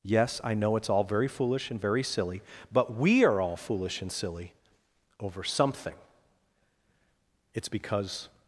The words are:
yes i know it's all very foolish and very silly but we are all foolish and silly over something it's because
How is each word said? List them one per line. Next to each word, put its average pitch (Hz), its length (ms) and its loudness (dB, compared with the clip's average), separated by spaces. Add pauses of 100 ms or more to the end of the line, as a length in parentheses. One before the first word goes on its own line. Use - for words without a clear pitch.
yes 110 400 2
i 117 100 -2
know 107 240 2
it's 110 120 -4
all 104 140 4
very 104 240 0
foolish 131 420 -2
and 113 100 -6
very 107 240 0
silly 92 380 -4 (300)
but 120 240 2
we 202 280 6
are 113 160 6
all 87 180 0
foolish 92 440 -4
and 92 100 -6
silly 87 420 -8 (680)
over 95 220 -8
something - 520 0 (1600)
it's - 160 -8
because - 600 -4 (200)